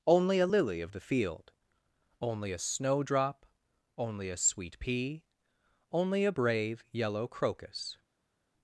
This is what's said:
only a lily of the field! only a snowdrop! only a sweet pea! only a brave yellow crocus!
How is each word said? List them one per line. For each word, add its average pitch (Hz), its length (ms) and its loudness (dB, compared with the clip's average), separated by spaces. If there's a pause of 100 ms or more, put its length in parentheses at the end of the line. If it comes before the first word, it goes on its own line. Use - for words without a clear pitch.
only 180 320 6
a 180 80 6
lily 143 360 2
of 87 100 -8
the 95 80 -10
field! 104 520 -2 (680)
only 107 300 -4
a 87 60 -4
snowdrop! 139 880 -2 (520)
only 104 320 -4
a 87 80 -6
sweet - 420 -2
pea! 127 460 -4 (680)
only 190 340 0
a 202 60 2
brave 117 640 0
yellow 110 360 -2
crocus! - 720 -6 (680)